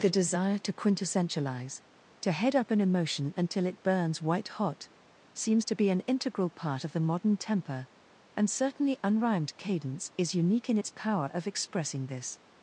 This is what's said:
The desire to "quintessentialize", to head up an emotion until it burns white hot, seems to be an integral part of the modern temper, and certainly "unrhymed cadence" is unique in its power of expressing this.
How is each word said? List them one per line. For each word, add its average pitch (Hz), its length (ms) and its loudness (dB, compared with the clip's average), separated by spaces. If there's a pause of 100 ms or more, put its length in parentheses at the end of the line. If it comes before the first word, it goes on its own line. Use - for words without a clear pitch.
The 202 80 4
desire 185 480 2
to 196 160 -4
"quintessentialize", 160 1080 0 (400)
to 139 100 0
head 214 240 2
up 254 160 2
an 214 100 4
emotion 170 560 2
until 180 300 0
it 185 160 -6
burns 180 360 2
white 165 280 -2
hot, - 420 -4 (460)
seems 220 300 2
to 214 100 -2
be 202 160 4
an 185 160 2
integral 247 420 0
part 143 340 -4
of 160 100 -6
the 170 60 0
modern 175 380 2
temper, 151 500 -4 (480)
and 208 140 2
certainly 269 540 0
"unrhymed 208 540 0
cadence" 147 600 -4
is 180 160 0
unique 185 380 2
in 220 60 2
its - 180 -2
power 180 400 -2
of 175 140 -4
expressing 143 580 -4
this. 127 320 -10 (240)